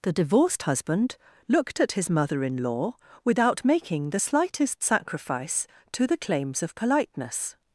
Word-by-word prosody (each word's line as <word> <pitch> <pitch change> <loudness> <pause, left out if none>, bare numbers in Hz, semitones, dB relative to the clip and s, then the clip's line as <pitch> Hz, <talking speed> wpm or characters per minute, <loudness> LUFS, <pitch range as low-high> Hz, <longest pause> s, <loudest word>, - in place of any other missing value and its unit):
The 185 - 0
divorced 215 - +3
husband 160 - 0 0.3
looked 320 +1 +2
at 260 - +3
his 190 -4 -1
mother 150 -4 +1
in 130 -1 -3
law 125 - -2 0.3
without 240 +1 +3
making 175 - +1
the 195 - 0
slightest 295 - +1
sacrifice - - 0 0.3
to 255 - +1
the 335 +5 0
claims 140 - -2
of 170 - -5
politeness. 270 +6 -1
200 Hz, 145 wpm, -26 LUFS, -, 0.3 s, divorced